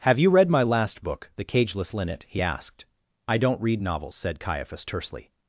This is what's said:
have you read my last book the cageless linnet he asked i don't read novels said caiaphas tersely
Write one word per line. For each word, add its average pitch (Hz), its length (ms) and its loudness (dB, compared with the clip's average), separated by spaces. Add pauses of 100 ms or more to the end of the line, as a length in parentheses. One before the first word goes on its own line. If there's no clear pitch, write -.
have 127 160 4
you 175 140 6
read 185 180 6
my 147 140 4
last 113 400 0
book 76 320 -8
the 104 100 -8
cageless 101 480 0
linnet 90 340 -4
he 98 140 -6
asked - 460 -4 (420)
i 117 80 0
don't 127 240 0
read 113 220 -2
novels 78 340 -6
said 85 300 -6
caiaphas 78 440 -6
tersely - 460 -8 (180)